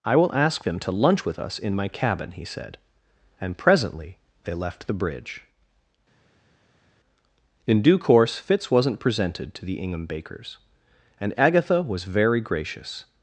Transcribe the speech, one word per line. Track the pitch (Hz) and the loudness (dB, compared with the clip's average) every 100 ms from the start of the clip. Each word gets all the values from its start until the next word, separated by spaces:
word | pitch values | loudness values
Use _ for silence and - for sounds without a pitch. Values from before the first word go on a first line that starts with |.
"I | 110 | 4
will | 139 180 | 4 4
ask | 135 151 - | 2 0 0
them | - 85 | -4 -4
to | - | -4
lunch | 95 139 190 - | 2 4 4 0
with | 82 | -6
us | - - | -8 -6
in | 104 98 | -4 -2
my | 98 | -4
cabin," | - 123 87 - | -2 -2 -2 -6
he | - | -10
said. | 80 - 53 - _ _ _ _ _ _ | -12 -12 -14 -16 _ _ _ _ _ _
And | 92 90 | -8 0
presently | - 185 110 80 78 - _ _ | 4 4 2 -8 -14 -18 _ _
they | - | -8
left | 85 87 - - | -4 -6 -8 -8
the | |
bridge. | 98 90 65 58 - _ _ _ _ _ _ _ _ _ _ _ _ _ _ _ _ _ _ _ _ _ _ - | -2 -2 -4 -12 -18 _ _ _ _ _ _ _ _ _ _ _ _ _ _ _ _ _ _ _ _ _ _ 2
In | 110 | 4
due | 117 180 | 6 4
course | - 117 113 - | 6 6 6 -2
Fitz | - 196 - | -2 -2 2
wasn't | 123 131 107 | 2 2 0
presented | 131 110 92 - - | -2 0 -2 -4 -12
to | - 90 | -10 -8
the | 92 | -6
Ingham | 92 85 82 | -6 -6 -6
Bakers, | 80 - - - - _ _ _ _ _ _ | -10 -10 -16 -16 -20 _ _ _ _ _ _
and | 104 - | -6 2
Agatha | 143 175 165 175 | 4 4 2 0
was | 156 92 | 0 -6
very | 92 98 110 117 | -2 2 4 2
gracious. | 110 80 73 - - - - _ | -2 -4 -4 -10 -14 -16 -18 _